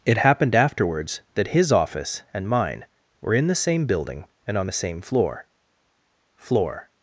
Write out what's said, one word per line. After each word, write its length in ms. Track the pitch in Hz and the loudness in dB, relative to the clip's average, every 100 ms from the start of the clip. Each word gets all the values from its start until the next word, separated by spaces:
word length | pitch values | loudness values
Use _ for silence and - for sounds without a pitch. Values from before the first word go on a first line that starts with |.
It 140 | - 110 | 2 4
happened 380 | 135 143 135 | 4 4 4
afterwards 640 | 113 143 - 90 78 80 - _ | 4 2 0 -2 -2 -6 -10 _
that 140 | - 101 | -4 0
his 220 | 160 175 | 2 4
office 520 | 98 78 71 - - _ | 4 2 -6 -8 -12 _
and 160 | 101 98 | -8 -2
mine 360 | 120 90 55 - _ _ _ | -2 -2 -6 -16 _ _ _
were 140 | - | 0
in 120 | 113 160 | 0 2
the 80 | |
same 300 | 180 - 165 | 0 0 0
building 400 | 139 90 65 67 90 _ - | 0 -2 -2 -10 -14 _ -6
and 100 | 101 | -4
on 100 | |
the 140 | 95 - | -4 -4
same 220 | 92 85 | -6 -8
floor 440 | - 127 87 - - _ _ _ _ _ _ _ _ _ | -4 0 0 -4 -16 _ _ _ _ _ _ _ _ _
floor. 520 | - 120 82 57 - _ | 0 0 0 -6 -14 _